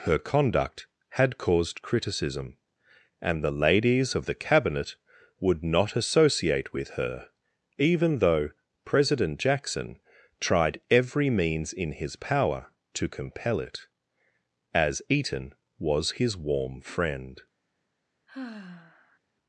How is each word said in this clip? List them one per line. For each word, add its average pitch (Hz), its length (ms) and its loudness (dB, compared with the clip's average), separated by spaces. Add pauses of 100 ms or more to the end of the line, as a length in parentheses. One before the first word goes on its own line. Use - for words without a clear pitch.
Her 80 120 4
conduct 110 680 0 (240)
had 131 260 0
caused 85 460 0
criticism, 69 720 -4 (640)
and 82 220 -2
the 73 160 0
ladies 117 560 4
of 73 100 -2
the 78 80 -4
Cabinet 90 640 0 (440)
would 87 240 2
not 87 320 2
associate 95 800 2
with 69 180 -6
her 64 360 -6 (500)
even 160 420 2
though 80 300 4 (360)
President 120 540 2
Jackson 92 580 -2 (420)
tried 80 400 2 (120)
every 127 400 2
means 82 420 0
in 80 200 -4
his 73 220 -8
power 90 520 -2 (260)
to - 160 -4
compel 85 500 -4
it, - 280 -12 (840)
as 78 380 0
Eaton 73 420 -2 (280)
was 76 320 0
his 117 260 -2
warm 67 420 -4
friend. 65 640 -6 (2000)